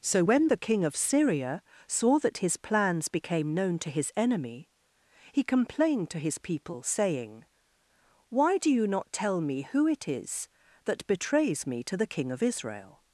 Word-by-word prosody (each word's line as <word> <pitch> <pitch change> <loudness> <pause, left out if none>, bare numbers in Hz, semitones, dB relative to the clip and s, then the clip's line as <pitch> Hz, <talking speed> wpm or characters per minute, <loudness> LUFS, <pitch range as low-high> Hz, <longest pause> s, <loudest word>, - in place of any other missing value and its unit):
So 190 -4 +3
when 270 - +5
the 250 - +3
King 215 -7 +1
of 145 - -2
Syria 185 - +2 0.2
saw 260 +6 +4
that 240 - -1
his 180 -4 +1
plans 195 -7 +1
became 160 -2 -2
known 180 -1 0
to 160 - -6
his 150 -1 -2
enemy, 170 - -1 0.6
he 280 - +2
complained 255 - +1
to 165 - -6
his 155 -2 -2
people, 155 -8 -7
saying: 125 - -1 0.9
'Why 300 +10 +4
do 315 -5 +2
you 225 -5 +3
not 195 -1 -3
tell 195 -5 -1
me 140 -2 -3
who 290 +3 +1
it 310 -3 -1
is - - -4 0.4
that - - -3
betrays 205 - +1
me 120 -2 -5
to 190 - -5
the 220 - 0
King 135 -9 -4
of 125 - -7
Israel? 110 - -4
190 Hz, 175 wpm, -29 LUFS, 150-245 Hz, 0.9 s, when